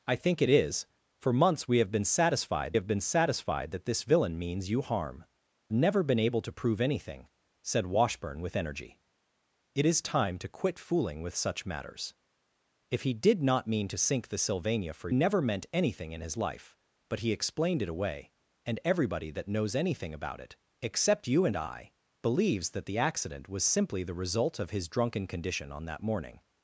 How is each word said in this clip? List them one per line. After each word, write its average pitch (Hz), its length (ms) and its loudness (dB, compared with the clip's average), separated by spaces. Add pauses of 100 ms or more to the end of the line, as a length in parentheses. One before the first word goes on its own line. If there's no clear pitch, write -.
"I 127 80 2
think 180 260 2
it 127 80 6
is. 95 380 4 (320)
For 131 120 2
months 156 360 4
we 120 100 4
have 107 140 4
been 101 140 0
satisfied 104 680 0
have 98 140 0
been 101 140 0
satisfied 90 680 0
that 90 140 -6
this - 180 -2
villain 110 340 4
means 87 320 -4
you 120 140 0
harm; 78 440 -4 (460)
never 175 320 4
been 123 160 2
able 117 220 2
to - 100 -10
prove 110 280 0
anything," 104 460 -2 (360)
said 107 240 -2
Washburn, 90 540 0
with 87 140 -6
energy. 78 460 -6 (760)
"It 143 100 2
is 165 160 4
time 98 380 0
to - 100 -8
quit - 300 -4
fooling 92 420 -2
with 87 140 -6
such - 320 -4
matters. - 480 -8 (760)
If 123 120 -2
he 135 100 0
did 175 300 4
not 131 240 2
mean 107 220 0
to 101 80 -6
sink - 320 -2
the 101 100 -4
Sylvania 95 540 -2
for - 200 -8
never 170 300 2
meant 104 320 -2
anything 139 360 0
in 80 100 -8
his 82 160 -6
life; 85 380 -6 (320)
but 107 120 -4
he 113 120 2
explained 151 520 0
it 85 60 -2
away, 82 420 -4 (340)
and 117 180 -2
everybody 104 460 0
that 82 180 -6
knows 107 280 0
anything 127 400 -2
about 73 260 -8
it, - 160 -18 (240)
except - 460 0
you 151 180 4
and 117 100 2
I, 60 380 -6 (300)
believes 123 480 2
that 95 160 -6
the 98 100 -2
accident 92 500 -2
was 95 160 -4
simply 139 400 0
the 87 140 -6
result 98 420 0
of 101 120 -4
his 95 180 -4
drunken 113 380 0
condition 85 440 -4
on 76 140 -8
that 80 160 -8
morning. 87 380 -4 (240)